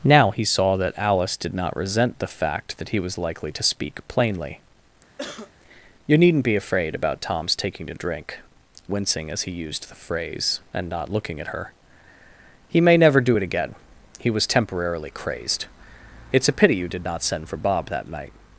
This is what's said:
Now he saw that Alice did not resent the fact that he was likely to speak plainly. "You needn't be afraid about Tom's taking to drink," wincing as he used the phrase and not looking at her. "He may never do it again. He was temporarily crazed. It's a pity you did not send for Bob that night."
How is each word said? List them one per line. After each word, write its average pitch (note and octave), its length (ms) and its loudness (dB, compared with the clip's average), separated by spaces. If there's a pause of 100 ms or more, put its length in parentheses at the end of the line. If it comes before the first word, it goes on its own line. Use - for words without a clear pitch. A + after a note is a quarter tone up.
Now C#3 320 8
he A2 100 -2
saw F#2+ 320 2
that F#2 200 0
Alice G2 400 2
did - 160 -6
not F2+ 220 -2
resent G2+ 440 0
the - 80 -2
fact - 520 -6
that - 100 -10
he A2 100 0
was F2+ 200 -6
likely E2 320 -6
to - 100 -10
speak - 460 -4
plainly. F#2 520 -2 (1500)
"You D3+ 120 6
needn't E3 260 6
be A2+ 140 2
afraid F2 400 -2
about D#2 260 -2
Tom's E2+ 320 -4
taking - 320 -6
to D2 80 -10
drink," E2+ 460 -8 (480)
wincing F#2 420 -4
as D2+ 120 -6
he F#2 100 -6
used D#2+ 360 -8
the - 160 -20
phrase - 540 -4 (160)
and F2+ 160 -4
not E2+ 220 -6
looking F2+ 280 -4
at E2+ 100 -8
her. - 240 -10 (960)
"He E3+ 100 4
may E3+ 160 8
never D#3 240 8
do A#2+ 160 4
it G2 80 2
again. E2+ 320 -4 (460)
He B2 100 0
was G#2+ 160 0
temporarily F2 640 -2
crazed. - 560 -6 (640)
It's C3 160 4
a C#3+ 60 2
pity D#3+ 240 6
you F2+ 100 -2
did F2+ 160 -6
not E2+ 220 -4
send D#2+ 240 -4
for - 80 -6
Bob E2+ 340 -2
that B1+ 160 -4
night." D2 260 -10 (260)